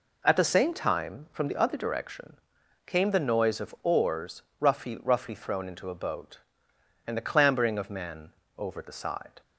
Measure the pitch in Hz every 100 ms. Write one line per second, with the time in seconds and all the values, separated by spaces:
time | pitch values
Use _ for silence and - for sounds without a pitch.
0 | _ _ - 160 165 180 302 330 123 87
1 | 82 107 151 - 143 - 254 - 85 67
2 | - - - - _ _ _ _ - 180
3 | 202 190 131 113 113 107 101 - 170 165
4 | 92 80 87 - _ _ 143 135 123 110
5 | - 123 - 104 - 98 92 87 92 90
6 | 90 78 78 - _ _ _ _ _ _
7 | - 113 - 156 143 127 117 104 95 98
8 | 87 80 78 _ _ - 98 87 - -
9 | 85 - - - _